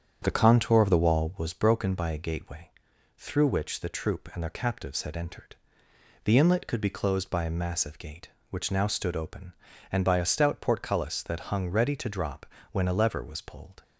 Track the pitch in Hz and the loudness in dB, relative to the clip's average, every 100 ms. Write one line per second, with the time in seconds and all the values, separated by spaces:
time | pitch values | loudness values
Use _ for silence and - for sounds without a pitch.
0 | _ _ - - 113 120 - 113 101 87 | _ _ -2 4 6 6 6 4 6 4
1 | 85 80 80 92 80 - 110 113 95 92 | 4 4 0 -4 -6 0 2 2 -2 -2
2 | 82 78 80 80 - 80 - _ _ _ | -4 -4 -4 -6 -8 -16 -18 _ _ _
3 | _ _ - 147 147 90 76 - 87 - | _ _ -4 0 2 2 -2 -6 -6 -4
4 | 113 90 - 85 80 - 123 - 71 - | -4 -4 -6 -6 -6 -4 -6 -4 -8 -6
5 | - 82 85 - - - _ _ _ _ | -6 -6 -8 -10 -20 -20 _ _ _ _
6 | _ _ - 120 170 180 - 113 104 - | _ _ 4 6 6 2 0 -2 -2 0
7 | 101 95 - 90 82 82 87 82 78 - | 0 0 0 -2 -2 -2 -2 -2 -6 -8
8 | 76 80 - _ _ 92 - 95 104 - | -14 -14 -20 _ _ -6 -2 0 0 0
9 | 95 82 80 80 82 _ - - - 98 | 0 -2 -6 -10 -14 _ -20 -20 -4 0
10 | 92 90 87 - 147 - - 113 - 95 | 4 4 2 2 2 2 0 0 0 -2
11 | 76 - - 80 - 101 90 101 123 139 | -2 -6 -6 -6 -4 -2 0 0 0 -2
12 | 113 101 76 - - - - 98 90 92 | -6 -4 -4 -6 -16 -20 -6 0 2 2
13 | 110 67 60 73 - 69 71 - _ | 2 0 -8 -12 -12 -16 -18 -20 _